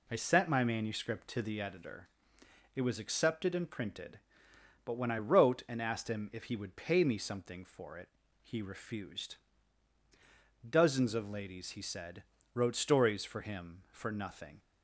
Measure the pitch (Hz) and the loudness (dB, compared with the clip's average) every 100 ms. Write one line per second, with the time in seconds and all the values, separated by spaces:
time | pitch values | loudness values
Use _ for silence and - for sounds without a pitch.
0 | _ 117 - 175 180 135 120 113 107 - | _ -6 2 2 4 2 2 0 -2 -4
1 | - 110 - 123 110 107 98 85 82 - | -6 -8 -4 -6 -4 -4 -6 -8 -14 -14
2 | - _ _ _ - - _ - 127 110 | -18 _ _ _ -20 -20 _ -2 -2 -2
3 | 104 - 160 160 185 175 175 - 110 - | -6 2 2 2 -2 -2 -6 -4 -6 -6
4 | 76 - _ _ - - - _ - 120 | -14 -16 _ _ -20 -20 -20 _ -8 -2
5 | 123 113 107 185 131 123 - 117 113 110 | 0 -2 6 8 8 4 -6 -4 -4 -4
6 | - 110 104 113 - 120 101 - - 175 | -4 -6 -6 -10 -6 -6 -6 -10 2 4
7 | 160 104 - 98 - 90 92 - 80 82 | 4 2 -4 -8 -8 -14 -14 -14 -12 -12
8 | - _ _ _ - 120 98 95 - 110 | -14 _ _ _ -8 -6 -6 -10 -8 -8
9 | 85 - - - _ _ _ _ _ _ | -6 -8 -10 -14 _ _ _ _ _ _
10 | _ _ - - _ _ 113 160 165 131 | _ _ -20 -20 _ _ 2 6 6 6
11 | 123 113 104 104 98 92 - 107 - 98 | 2 2 -4 -6 -8 -10 -10 -10 -8 -8
12 | 87 90 - _ _ 120 120 120 - 143 | -10 -12 -18 _ _ 2 2 2 4 6
13 | 117 104 - - 107 98 85 90 - - | 6 4 -6 -8 -6 -8 -10 -16 -20 -8
14 | 113 107 95 - 76 73 _ _ | -4 -2 -4 -8 -16 -16 _ _